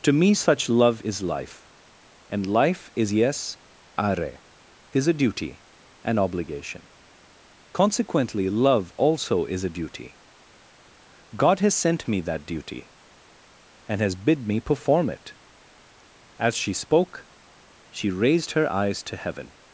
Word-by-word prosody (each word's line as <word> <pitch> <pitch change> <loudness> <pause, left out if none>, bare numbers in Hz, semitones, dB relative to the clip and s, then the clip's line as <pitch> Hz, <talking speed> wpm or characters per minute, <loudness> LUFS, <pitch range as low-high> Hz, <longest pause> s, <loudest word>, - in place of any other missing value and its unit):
To 150 - +5
me 175 +8 +6
such 160 -7 +3
love 120 -2 +4
is 105 -1 -4
life, 90 - -7 0.6
and 100 -1 -3
life 130 - +2
is"'' 110 -3 0
"Yes?"" 120 +7 +1 0.4
are - - -2 0.5
Is 135 +4 +2
a - - +6
duty, 135 -9 -2 0.4
an 115 - 0
obligation. 90 -7 -4 0.9
Consequently 180 - +1
love 110 -3 +3
also 150 -1 +2
is 95 0 -5
a - - 0
duty. 80 -2 -10 1.2
God 185 - +4
has 205 0 +4
sent 165 -1 +1
me 105 -5 0
that 80 -3 -6
duty, 80 -3 -10 0.9
and 105 0 -3
has 100 -3 +1
bid 120 - +1
me 105 +1 0
perform 150 +6 +2
it." - - -12 1.0
As - - +1
she - - -1
spoke - - 0 0.6
she 105 - -3
raised 125 - +2
her 155 -1 +2
eyes 100 +1 -1
to - - -8
heaven. - - -9
115 Hz, 130 wpm, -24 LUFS, 95-150 Hz, 1.2 s, me